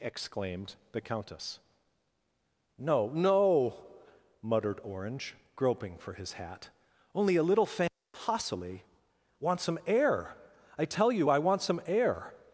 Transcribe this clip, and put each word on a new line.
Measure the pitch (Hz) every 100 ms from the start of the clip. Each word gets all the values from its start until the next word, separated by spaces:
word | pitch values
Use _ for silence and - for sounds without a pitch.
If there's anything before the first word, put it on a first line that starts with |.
exclaimed | 117 - - 110 95 90 98 - _
the | 113
Countess." | - - - 80 - - _ _ _ _ _ _ _ _ _ _ _ -
No, | 143 139 107
no!" | 156 190 190 196 165 123 - - - - - _ _
muttered | 110 110 104 98
Orange, | 101 95 101 135 - - _
groping | - 131 117 101 87
for | -
his | 95 92
hat." | - 87 90 - _ _ _ _
Only | 185 202
a | 170
little | 165 208
fan | 208 - 170 _ _
possibly; | - - 226 - 92 90 95 - _ _ _ _ _
want | 160 180
some | - 165
air! | - 220 285 110 82 - - _ _ -
I |
tell | 151 - 226
you | 226 147
I | 143
want | 170 196
some | - 170 -
air | 208 226 85 - - -